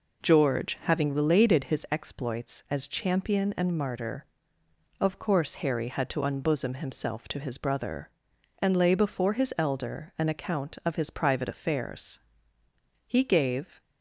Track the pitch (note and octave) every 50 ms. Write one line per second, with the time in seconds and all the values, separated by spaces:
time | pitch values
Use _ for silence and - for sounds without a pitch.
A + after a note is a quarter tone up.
0 | _ _ _ _ - - E3 D3+ D3+ C#3 B2+ - - - - - - - E3 E3
1 | D3+ D3 C#3 D3 D3 D3+ E3+ G3 A#3 G#3 F#3+ C#3+ - - D#3+ D3 - - - D#3
2 | - - - - B2+ A#2+ A2+ A#2 A#2+ - - - _ _ C#3+ C#3 - - - -
3 | - F#3 F3+ F#3+ F#3 - G3+ G3 G3 G3+ G3+ - F3+ F3+ F3 D#3+ C#3+ C3 B2 -
4 | A#2 A2+ A2+ C3+ - _ _ _ _ _ _ _ _ _ _ _ _ _ _ _
5 | F#3+ G3 F#3+ _ - - G3+ F3+ D3+ - - - - C#3 B2 A#2 A#2 B2 - -
6 | B2+ - - D3 C3 C#3+ C#3 C#3 C3 D#3+ D#3 C#3+ - B2 B2+ C3 D3+ C3+ - -
7 | - B2 G#2+ A2 - - - C#3+ C#3 B2+ B2 - - C#3+ C3+ C3 B2 G2 D#2+ C#2+
8 | D2 _ _ _ _ _ _ _ _ _ _ _ - F#3+ F#3 F3+ F3+ F3 F#3 F3+
9 | G#3+ G3+ - - F3+ G3 G#3+ A#3 C4 - - - D#3+ C#3+ C#3 C3 B2+ A#2 B2 C#3
10 | D3+ - _ - D#3 D#3 D#3 - - - F3 D3 C#3 D3+ - - _ E3+ D#3+ -
11 | - - _ - - C#3+ C3+ B2+ - - - - - E3 D3+ C3 - - G#1 -
12 | - - - - _ _ _ _ _ _ _ _ _ _ _ _ _ _ _ _
13 | _ _ - B3 C4 B3+ G3 D#3+ C#3 B2+ B2 C3 E3 - - - _ _ _ _